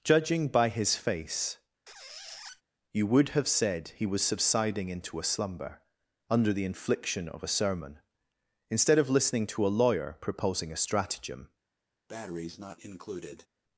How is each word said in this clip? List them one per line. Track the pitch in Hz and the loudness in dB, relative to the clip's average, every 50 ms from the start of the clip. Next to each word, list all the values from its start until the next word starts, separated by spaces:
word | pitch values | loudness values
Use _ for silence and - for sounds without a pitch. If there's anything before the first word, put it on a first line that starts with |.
| _ | _
Judging | - 156 160 156 156 165 165 156 | 6 6 6 6 2 0 0 0
by | 127 - 120 117 117 | 4 6 6 4 6
his | 110 113 104 95 - | 2 0 2 2 0
face, | - - 120 98 82 78 - - - - - - _ _ _ _ _ _ - - 807 539 539 587 698 784 719 - - - - - _ _ _ _ _ _ _ - | 0 0 -2 -2 -2 -4 -6 -6 -4 -4 -6 -6 _ _ _ _ _ _ -20 -20 -20 -18 -18 -16 -16 -16 -16 -16 -16 -16 -18 -18 _ _ _ _ _ _ _ -2
you | 107 104 | 0 2
would | 101 120 135 147 - | 6 6 6 6 6
have | - 147 131 | 2 0 0
said | - - - 117 104 90 85 82 - - | 2 0 2 2 0 0 -2 -6 -10 -6
he | - 110 | -4 -2
was | 101 98 101 - | -2 0 0 0
subsiding | - 110 95 - - - 113 110 110 101 104 95 | 0 0 0 0 2 2 2 2 0 -2 -2 -4
into | 92 90 90 - - - | -4 -6 -8 -8 -8 -8
a | 80 80 | -4 -2
slumber | - - - 107 98 92 80 67 - - - _ _ _ _ _ _ _ _ _ _ | -2 -2 -2 -2 -4 -4 -8 -10 -10 -12 -16 _ _ _ _ _ _ _ _ _ _
under | 113 117 113 107 101 | 2 4 4 4 2
the | 98 98 | 2 0
infliction | 92 92 - - - 123 - - - - 101 87 80 | -2 -4 -6 0 0 0 0 0 -6 -4 -4 -6 -8
of | 76 78 - | -8 -8 -6
a | - | -4
sermon, | - - 107 98 95 87 73 71 73 - _ _ _ _ _ _ _ _ _ _ _ _ _ _ | -2 0 0 0 0 -2 -6 -10 -14 -18 _ _ _ _ _ _ _ _ _ _ _ _ _ _
instead | 113 113 - - 156 156 | -2 0 4 6 6 6
of | 143 131 | 6 4
listening | 135 139 - - - 117 107 | 4 2 2 2 0 -2 -2
to | - - - 104 | -2 0 0 2
a | 98 101 | 2 4
lawyer | 107 123 123 110 82 71 71 73 _ | 4 4 4 4 2 -2 -6 -10 _
proposing | - - 92 - - 98 92 - 82 78 | -6 -6 -4 0 -2 0 0 -2 -6 -6
a | 78 | -4
stratagem. | - - - - 101 95 - - - - - 65 64 73 - _ _ _ _ _ _ _ _ _ _ _ _ 104 113 110 95 85 85 82 85 - - 101 98 98 - - 104 95 87 - 107 101 87 82 76 71 67 - _ _ _ _ _ _ | -6 -2 0 0 0 0 -2 -6 -8 -8 -12 -12 -12 -14 -18 _ _ _ _ _ _ _ _ _ _ _ _ -12 -10 -8 -8 -6 -6 -6 -8 -10 -10 -14 -14 -14 -14 -14 -16 -14 -14 -10 -10 -10 -8 -8 -12 -14 -16 -20 _ _ _ _ _ _